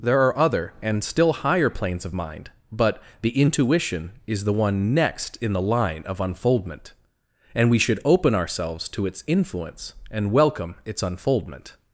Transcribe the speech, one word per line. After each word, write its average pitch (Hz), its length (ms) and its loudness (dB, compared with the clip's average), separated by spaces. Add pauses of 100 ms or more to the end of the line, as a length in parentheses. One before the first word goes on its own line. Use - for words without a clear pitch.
There 131 240 4
are 127 120 2
other 117 440 0
and 107 220 0
still 165 280 2
higher 151 380 0
planes 90 360 -4
of 87 100 -6
mind, 80 380 -8 (200)
but 110 320 0 (160)
the 120 180 0
Intuition 135 760 2 (120)
is 101 200 -4
the 104 80 2
one 104 400 2
next - 480 -2
in 110 100 -2
the 92 100 0
line 98 420 0
of 95 180 -6
unfoldment, 92 720 -2 (600)
and 117 160 4
we 117 100 6
should 107 260 2
open 156 280 4
ourselves 85 560 -4
to 101 160 -4
its - 220 -6
influence 147 680 -4 (160)
and 104 220 -2
welcome 120 440 2 (100)
its - 180 -6
unfoldment. 90 720 -4 (180)